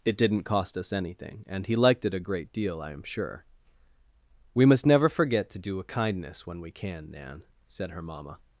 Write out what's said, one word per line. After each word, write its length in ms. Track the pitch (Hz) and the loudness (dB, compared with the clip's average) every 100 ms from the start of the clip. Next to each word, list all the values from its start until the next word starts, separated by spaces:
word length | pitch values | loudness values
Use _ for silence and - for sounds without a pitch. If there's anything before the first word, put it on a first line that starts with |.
"It 140 | - 104 | -2 2
didn't 260 | 113 104 | 2 2
cost 340 | - 104 90 92 | 2 0 0 -8
us 140 | 90 | -4
anything 520 | 98 87 87 78 110 - | -4 -4 -10 -14 -14 -10
and 200 | 95 98 | -8 -2
he 80 | |
liked 300 | 113 123 123 | 4 4 4
it 100 | 104 | 0
a 40 | 92 | -4
great 320 | 90 92 78 | -4 -6 -6
deal, 300 | 110 101 80 | -6 -4 -4
I 100 | 76 | -10
am 120 | 71 | -12
sure." 420 | - - 78 - _ _ _ _ _ _ _ _ _ _ _ | -10 -8 -8 -10 _ _ _ _ _ _ _ _ _ _ _
"We 100 | 120 | 6
must 180 | 131 135 | 8 8
never 260 | 147 143 156 | 8 6 6
forget 420 | - 151 113 95 | 2 2 2 -2
to 80 | 101 | -8
do 200 | 101 95 | -6 -6
a 40 | |
kindness 640 | 90 123 110 92 71 - - | -6 -2 0 -2 -6 -12 -12
when 120 | 85 | -12
we 120 | 82 | -12
can, 400 | - 98 85 78 | -10 -10 -10 -12
Nan," 320 | 73 67 76 - _ _ | -14 -14 -16 -20 _ _
said 240 | - 92 | -10 -10
her 100 | 85 | -8
mamma. 380 | 82 76 71 73 _ _ | -12 -12 -14 -18 _ _